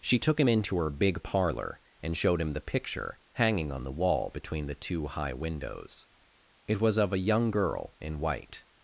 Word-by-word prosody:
She 125 - +5
took 155 +5 +3
him 140 -4 +7
into 110 -5 +3
her 80 -3 +1
big 85 +5 +1
parlor 95 -5 -1 0.2
and 80 +2 -3
showed 85 -1 +4
him 80 -2 -1
the 75 - -7
picture - - -3
hanging 95 -11 +2
on 65 -2 -6
the 65 - -6
wall 90 +5 +1
between 75 -2 -5
the 75 - -5
two 80 +1 -2
high 70 -1 -4
windows. 80 +2 -6 0.6
It 105 -1 +1
was 110 -1 +4
of 105 -3 +4
a 95 +1 0
young 110 +1 +4
girl 100 -4 0
in 75 -1 -6
white. 80 -3 -3
85 Hz, 195 wpm, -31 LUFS, 75-105 Hz, 0.6 s, him